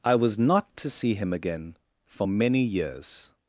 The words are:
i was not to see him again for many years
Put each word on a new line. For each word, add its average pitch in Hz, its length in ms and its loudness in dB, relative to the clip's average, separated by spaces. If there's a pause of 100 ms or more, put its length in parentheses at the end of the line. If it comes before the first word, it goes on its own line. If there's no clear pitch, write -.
i 123 120 6
was 117 240 2
not 165 380 2
to 147 120 -6
see 120 240 0
him 98 180 -2
again 82 460 -6 (300)
for - 200 -4
many 117 360 2
years 82 720 -6 (140)